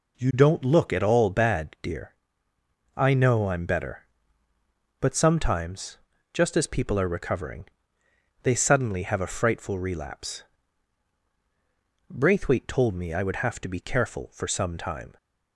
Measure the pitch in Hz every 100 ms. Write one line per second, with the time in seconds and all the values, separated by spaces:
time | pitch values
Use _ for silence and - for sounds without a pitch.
0 | _ _ 127 127 143 165 123 160 - 92
1 | 101 120 104 98 117 92 76 - - 73
2 | - _ _ _ _ _ _ _ _ -
3 | 135 135 127 117 98 87 85 85 67 -
4 | _ _ _ _ _ _ _ _ _ _
5 | 135 - 160 165 - 90 85 92 - -
6 | _ _ _ - 170 170 - - - 101
7 | 92 85 - 92 73 78 - _ _ _
8 | _ _ _ _ 127 120 - 139 120 95
9 | 92 101 90 - 117 110 - 95 92 85
10 | 69 - - - _ _ _ _ _ _
11 | _ _ _ _ _ _ _ _ _ _
12 | _ 113 151 196 - 120 - - 123 90
13 | 87 82 95 90 120 - 92 92 - 131
14 | 113 - 62 - 92 - 92 85 - 71
15 | 58 _ _ _ _